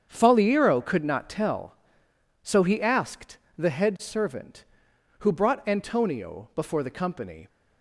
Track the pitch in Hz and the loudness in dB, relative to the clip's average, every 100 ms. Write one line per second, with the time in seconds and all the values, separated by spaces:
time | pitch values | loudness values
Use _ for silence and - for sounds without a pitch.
0 | _ - 226 240 208 285 254 127 - 180 | _ 4 6 8 6 4 4 2 2 -2
1 | 151 139 - - 208 104 95 _ _ _ | 0 -4 -6 -4 -4 -4 -8 _ _ _
2 | _ _ _ _ - 202 180 214 214 254 | _ _ _ _ 0 2 2 0 0 -2
3 | 120 - - - _ - 165 135 208 196 | -4 -12 -20 -20 _ -4 -2 0 -2 -2
4 | - 220 202 127 - - _ _ _ _ | -8 -4 -4 -6 -14 -20 _ _ _ _
5 | _ _ 208 170 214 277 - 202 - 233 | _ _ -2 2 0 0 -2 -4 -2 -2
6 | 220 127 87 80 107 - 156 160 131 - | 0 -2 -8 -12 -8 -8 -4 -4 -4 -4
7 | 180 165 98 80 - _ _ _ | -6 -6 -12 -14 -20 _ _ _